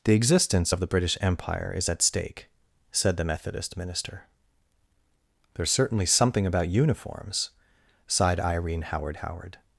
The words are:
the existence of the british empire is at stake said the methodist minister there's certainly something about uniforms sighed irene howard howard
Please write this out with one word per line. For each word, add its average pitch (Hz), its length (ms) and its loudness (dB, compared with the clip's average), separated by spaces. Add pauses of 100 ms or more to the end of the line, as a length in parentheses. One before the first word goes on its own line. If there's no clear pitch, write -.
the 107 120 8
existence 117 580 4
of 92 100 0
the - 80 -2
british 90 360 0
empire 87 520 -2
is 92 140 -2
at 85 160 -2
stake - 460 -4 (420)
said 92 240 0
the 85 80 -2
methodist - 540 -6
minister 90 480 -8 (1300)
there's - 180 -4
certainly 113 340 2
something 120 400 2
about 87 220 2
uniforms - 840 -2 (540)
sighed 87 360 2
irene 85 400 -2
howard 76 360 -6
howard 85 420 -12 (200)